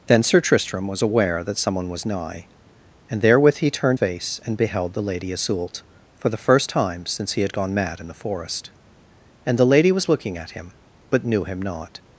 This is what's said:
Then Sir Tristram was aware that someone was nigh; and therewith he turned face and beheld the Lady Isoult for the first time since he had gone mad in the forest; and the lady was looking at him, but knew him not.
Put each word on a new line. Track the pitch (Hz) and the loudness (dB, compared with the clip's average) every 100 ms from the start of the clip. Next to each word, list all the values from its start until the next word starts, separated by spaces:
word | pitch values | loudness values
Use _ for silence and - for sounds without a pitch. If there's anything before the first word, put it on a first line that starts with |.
| - | 4
Then | 117 | 4
Sir | 117 180 | 6 4
Tristram | - 117 - 95 98 | 4 0 0 -8 -6
was | 98 | -2
aware | 113 113 95 85 | 0 2 2 0
that | 87 101 | -4 -4
someone | - 95 90 | -4 -4 -6
was | 87 113 | -6 -6
nigh; | 98 80 85 - _ _ _ _ _ _ | -6 -6 -10 -16 _ _ _ _ _ _
and | 110 | 2
therewith | 110 127 147 - | 6 8 6 4
he | 147 | -2
turned | - 139 | 0 0
face | 127 98 87 - - | 2 -2 -4 -10 -10
and | 117 110 | -6 -2
beheld | 110 104 90 | 0 0 -4
the | 101 | -4
Lady | 101 90 92 | -4 -6 -6
Isoult | 90 - 95 87 - _ - _ _ | -6 -4 -4 -4 -10 _ -20 _ _
for | 117 | -4
the | 110 | -2
first | - 131 - | 4 4 4
time | 156 98 87 85 | -2 -4 -6 -10
since | - 101 | -8 -4
he | - | -2
had | 98 | -2
gone | - 95 | -2 -2
mad | 101 92 82 | -2 -2 -6
in | 85 | -14
the | |
forest; | 87 110 92 82 - - _ _ _ _ _ _ _ - | -12 -8 -8 -8 -12 -12 _ _ _ _ _ _ _ -2
and | 117 | 4
the | 127 | 6
lady | 143 175 | 6 6
was | 190 185 | 2 0
looking | 151 110 85 | 0 -2 -10
at | 80 | -12
him, | 90 90 - _ _ _ | -14 -16 -20 _ _ _
but | 127 | -2
knew | 120 107 | 2 0
him | 87 92 | 0 -4
not. | 98 82 80 - _ | -6 -6 -12 -16 _